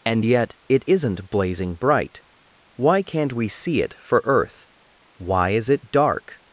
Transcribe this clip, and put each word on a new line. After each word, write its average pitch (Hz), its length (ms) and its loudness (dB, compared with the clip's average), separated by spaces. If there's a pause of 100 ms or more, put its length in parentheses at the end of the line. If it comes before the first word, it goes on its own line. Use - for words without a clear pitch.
and 113 200 0
yet 117 320 0 (120)
it 131 200 2
isn't 117 420 0
blazing 92 460 -2
bright. 123 480 -2 (520)
Why 170 280 2
can't 151 300 -4
we 117 140 -2
see 127 340 -2
it - 180 -6
for - 260 0
Earth? - 420 -2 (500)
Why 92 340 0
is 110 180 -2
it 139 220 0
dark?... 143 500 -2 (120)